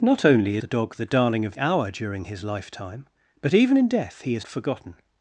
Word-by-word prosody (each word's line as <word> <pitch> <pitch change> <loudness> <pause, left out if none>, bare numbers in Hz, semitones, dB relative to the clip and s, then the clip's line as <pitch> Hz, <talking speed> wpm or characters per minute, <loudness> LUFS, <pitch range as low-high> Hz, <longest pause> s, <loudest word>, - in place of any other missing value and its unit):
Not 255 -5 +4
only 105 -8 +5
the 110 +3 -5
dog 115 -4 -3
the 115 - -6
darling 120 -4 +2
of 105 - -11
hour 140 - 0
during 100 -1 -7
his 105 -1 -11
lifetime, 105 +4 -9 0.4
but 145 - -1
even 255 +6 +6
in 255 -3 +4
death 240 -4 -3
he 125 -3 -3
is 110 -4 -6
forgotten. - - -7
115 Hz, 205 wpm, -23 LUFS, 105-150 Hz, 0.4 s, even